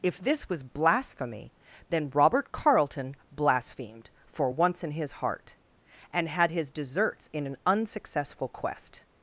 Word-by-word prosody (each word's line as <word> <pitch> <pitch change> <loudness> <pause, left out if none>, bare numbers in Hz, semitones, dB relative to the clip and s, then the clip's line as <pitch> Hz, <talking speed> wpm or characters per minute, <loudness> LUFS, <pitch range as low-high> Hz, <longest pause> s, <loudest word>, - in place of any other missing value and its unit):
If 180 -1 0
this 285 +11 +1
was 170 -7 -2
blasphemy, 145 - 0 0.4
then 160 -4 0
Robert 185 - +4
Carlton 140 - +2 0.2
blasphemed 125 -5 0 0.2
for 130 - -1
once 175 +7 +2
in 160 -3 -5
his 150 -2 -4
heart; - - -4 0.5
and 175 -1 0
had 170 +1 +2
his 160 -5 -2
deserts 150 +9 -1
in 150 -2 -4
an 135 -1 -8
unsuccessful 200 - 0
quest. - - -6
155 Hz, 135 wpm, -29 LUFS, 135-180 Hz, 0.5 s, Robert